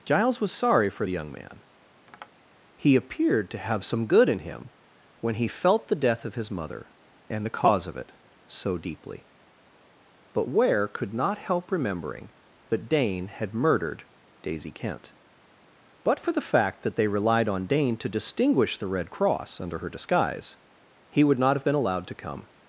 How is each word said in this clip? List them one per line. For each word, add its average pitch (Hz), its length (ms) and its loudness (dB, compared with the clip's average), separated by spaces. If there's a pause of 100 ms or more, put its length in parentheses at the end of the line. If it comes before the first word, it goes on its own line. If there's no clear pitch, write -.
Giles 226 360 2
was 202 100 0
sorry 151 380 4
for 104 160 -2
the 92 80 -2
young 78 200 -4
man. - 300 -16 (1160)
He 139 200 4
appeared 123 540 0
to 107 80 -8
have 107 260 -4
some 113 220 -2
good 202 220 6
in 104 120 0
him 80 300 -12 (500)
when 113 160 -2
he 113 120 0
felt 208 400 2
the 180 80 0
death 127 280 0
of 113 100 -8
his 110 160 -6
mother, 78 400 -8 (400)
and 107 160 -4
the 107 40 -4
cause 95 360 2
of 73 100 -8
it, 64 160 -10 (340)
so - 300 -4
deeply. 87 500 -8 (1080)
But 120 160 0
Ware 135 400 2
could 107 260 -6
not 156 240 -2
help 175 320 -4
remembering 92 600 -4 (400)
that 113 180 -2
Dane 101 400 0
had 104 260 -8
murdered 113 500 0 (380)
Daisy 80 300 -6
Kent. - 400 -8 (880)
But - 160 2
for - 140 -2
the 294 100 0
fact 104 400 2
that 107 140 -4
they 107 120 2
relied 107 400 2
on 95 200 -2
Dane 131 300 2
to - 100 -6
distinguish 127 680 2
The 101 100 -6
Red 90 240 -4
Cross - 480 -2
under 85 180 -6
her 85 120 -6
disguise, - 680 -2 (520)
he - 140 2
would 143 160 6
not 131 180 4
have 139 100 -4
been 147 120 2
allowed 92 320 0
to - 60 -10
come. - 360 -10 (180)